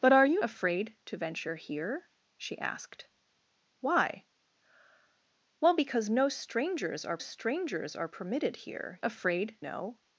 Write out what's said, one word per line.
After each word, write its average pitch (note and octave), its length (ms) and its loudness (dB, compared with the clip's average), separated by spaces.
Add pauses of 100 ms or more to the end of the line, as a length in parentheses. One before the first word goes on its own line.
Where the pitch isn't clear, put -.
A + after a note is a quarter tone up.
"But B3+ 100 8
are C4+ 140 10
you D#4+ 200 4
afraid F#3+ 520 -2 (100)
to - 100 -8
venture E3 400 -6
here?" E3 540 -6 (260)
she - 220 -10
asked. - 500 -8 (720)
"Why?" B3+ 460 0 (1400)
"Well E4+ 140 8
because A#3+ 340 0
no C4 200 4
strangers A#3+ 760 -4
are E3+ 140 -4
strangers A#3+ 760 -4
are E3 120 -4
permitted F#3+ 500 -4
here, - 480 -10
afraid G#3 540 -2
know. G3+ 400 -8 (180)